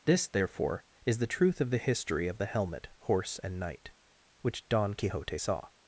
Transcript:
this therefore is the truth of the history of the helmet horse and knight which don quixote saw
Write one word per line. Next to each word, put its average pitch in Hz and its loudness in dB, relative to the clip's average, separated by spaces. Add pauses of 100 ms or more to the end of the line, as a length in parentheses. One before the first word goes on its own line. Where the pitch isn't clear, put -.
this - 4
therefore 90 -2 (200)
is 113 4
the 117 0
truth - 2
of 123 2
the 123 2
history 87 0
of 90 -4
the 98 0
helmet 92 -4 (120)
horse - 0
and 92 -6
knight 87 -8 (500)
which - -4
don 104 2
quixote 87 -4
saw - -2 (180)